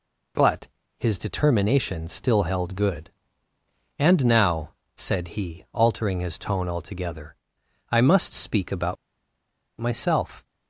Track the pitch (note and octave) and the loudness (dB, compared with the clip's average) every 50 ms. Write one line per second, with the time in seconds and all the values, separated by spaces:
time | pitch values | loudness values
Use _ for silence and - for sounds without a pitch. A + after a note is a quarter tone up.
0 | _ _ _ _ _ _ _ C#3+ C#3+ A2+ - - - _ _ _ _ _ _ _ | _ _ _ _ _ _ _ 2 2 2 2 0 -12 _ _ _ _ _ _ _
1 | - A#2 G#2 - - G#2 - - - D3+ B2+ G#2 G2 G#2 B2+ C3+ - - F#2 E2 | -2 0 0 0 -4 -6 -2 2 2 4 4 4 4 2 2 2 0 -2 -4 -6
2 | E2 E2+ - - - B2 A#2 G#2 F2+ E2 F#2+ F#2 F2+ F2 F#2 F#2 G#2 G2+ E2+ D2 | -6 -6 -6 -4 0 2 2 2 2 0 0 -2 -2 -4 -2 -2 -2 -2 -2 -4
3 | D2 - _ _ _ _ _ _ _ _ _ _ _ _ _ _ _ _ _ - | -12 -16 _ _ _ _ _ _ _ _ _ _ _ _ _ _ _ _ _ 0
4 | C#3 D#3+ F#3 D#3 C3 A#2+ A#2 A2+ G#2 F2+ E2 D#2+ D#2 - _ _ _ _ _ - | 2 2 4 4 4 4 6 6 4 4 2 -2 -6 -10 _ _ _ _ _ -6
5 | - - A2 F#2 F2 E2+ - G#2+ G2 F2 D#2+ E2+ - _ - A2 A2+ A#2 G#2+ - | -2 -2 -2 -2 -2 -6 -6 -6 -6 -6 -8 -12 -18 _ 0 2 2 2 2 0
6 | A2+ G2+ F#2+ F2+ F2+ F2+ - - - - G2+ F#2 F2+ F2+ F2 F2 E2+ - G2 F2 | -2 -2 -2 -2 -2 -4 -6 -6 -4 -4 -2 -2 -2 -2 -4 -6 -6 -8 -8 -6
7 | F2+ F2 E2 D#2 D2+ - - _ _ _ _ _ _ _ _ _ _ _ A#2 A#2 | -6 -6 -6 -8 -12 -16 -18 _ _ _ _ _ _ _ _ _ _ _ 2 4
8 | A#2+ C#3 F3+ F#3+ - - - - - - - G#2 F#2 - G2 F2 F2 F2 - _ | 4 6 4 4 2 0 -2 -4 -4 0 -2 -2 -2 -2 -4 -4 -2 -4 -4 _
9 | _ _ _ _ _ _ _ _ _ _ _ _ _ _ _ - A#2 A#2+ A#2 - | _ _ _ _ _ _ _ _ _ _ _ _ _ _ _ -6 -4 -4 -2 0
10 | - F3 E3 B2+ F2+ - - - _ _ _ _ _ | 0 0 0 0 0 -4 -10 -20 _ _ _ _ _